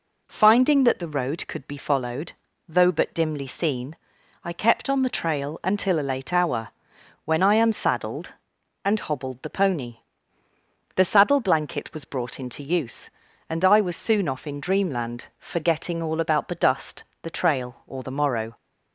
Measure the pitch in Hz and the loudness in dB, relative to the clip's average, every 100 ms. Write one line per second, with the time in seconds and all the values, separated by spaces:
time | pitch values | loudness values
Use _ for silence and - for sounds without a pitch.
0 | _ _ _ - 214 240 254 285 247 - | _ _ _ 4 6 6 4 4 4 2
1 | 165 147 127 147 - 147 - 143 - 139 | -4 -2 -2 -4 -6 -8 -8 -12 -2 0
2 | 123 123 170 - _ _ - 165 180 160 | 0 -6 -8 -14 _ _ -2 4 4 4
3 | - 165 156 151 135 - 160 127 131 156 | -2 0 -2 -2 -6 -2 -2 -2 -6 -10
4 | _ _ _ _ 175 175 196 - - 277 | _ _ _ _ -10 0 0 2 0 0
5 | 254 - 165 147 139 160 175 202 196 165 | 0 -2 -2 -2 -4 -4 -2 0 0 0
6 | 139 131 - 180 170 120 110 _ _ _ | 0 -4 0 0 2 -2 -4 _ _ _
7 | - _ - 160 196 220 226 220 165 123 | -20 _ -2 2 4 4 2 2 0 0
8 | 107 131 180 - _ _ _ _ 196 208 | -4 -6 -10 -18 _ _ _ _ -2 -2
9 | - 143 131 127 151 - 196 175 123 117 | -2 -4 -4 -8 -10 0 0 0 -6 -10
10 | _ _ _ _ _ _ _ _ _ - | _ _ _ _ _ _ _ _ _ 0
11 | 190 208 202 277 214 156 151 - - - | 4 6 6 4 4 0 0 -6 -8 -10
12 | - 135 120 - 127 - 139 175 120 - | -6 -4 -4 -6 -8 -8 -2 -2 -2 -10
13 | - _ _ _ _ 165 185 214 185 170 | -12 _ _ _ _ 0 4 4 2 -4
14 | - 214 170 131 151 143 156 196 190 123 | 0 0 0 -4 -6 -6 -2 0 0 -2
15 | 117 120 - _ - 170 156 156 - 170 | -4 -6 -12 _ -6 -2 0 0 -2 -4
16 | 165 160 160 151 - 175 160 135 - - | -2 -2 0 0 -2 0 2 2 -6 -10
17 | - _ - - 170 139 123 - _ 131 | -16 _ -10 0 0 0 -4 -10 _ -8
18 | 131 135 147 120 110 - _ _ _ | -6 -2 0 0 -4 -10 _ _ _